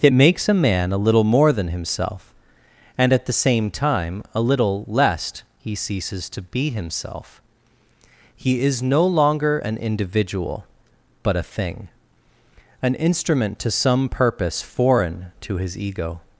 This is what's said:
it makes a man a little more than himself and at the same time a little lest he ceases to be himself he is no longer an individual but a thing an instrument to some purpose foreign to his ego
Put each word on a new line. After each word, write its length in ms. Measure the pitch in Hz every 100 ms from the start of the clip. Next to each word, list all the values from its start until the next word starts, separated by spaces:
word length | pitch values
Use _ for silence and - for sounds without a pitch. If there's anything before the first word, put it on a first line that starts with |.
it 120 | 143
makes 360 | 127 147 180 -
a 60 |
man 400 | 202 139 90 90
a 40 | 98
little 280 | 104 113
more 260 | 107 120 151
than 180 | 117 87
himself 540 | 87 82 - 92 95 - _ _ _ _ _ _ -
and 160 | 127
at 120 | 127
the 80 | -
same 360 | 123 135 117 107
time 540 | - 147 113 82 95 -
a 60 | 113
little 440 | 117 131 107 98 107
lest 560 | 113 135 82 - - _ _
he 140 | 113
ceases 540 | 104 - 98 - 95 -
to 100 | -
be 300 | 90 123 147
himself 720 | 113 85 - - - - - _ _ _ _ _ _ _ _ _ _
he 240 | 127 127
is 200 | 139 127
no 240 | 127 143
longer 540 | 180 170 147 151 151 151
an 200 | 107 110
individual 920 | 113 107 95 107 95 95 82 - - _ _ _ _ _
but 120 | 104
a 80 | 90
thing 460 | - - 90 85 98 _ _ _ _ _ _ - _ _
an 100 | 127
instrument 640 | 127 160 175 - 143 107 98
to 100 | 117
some 360 | - 135 127
purpose 560 | 135 - 123 - 87 -
foreign 680 | - - 127 123 87 87 90 _
to 140 | -
his 220 | 92 92 95
ego 420 | 101 95 82 85 _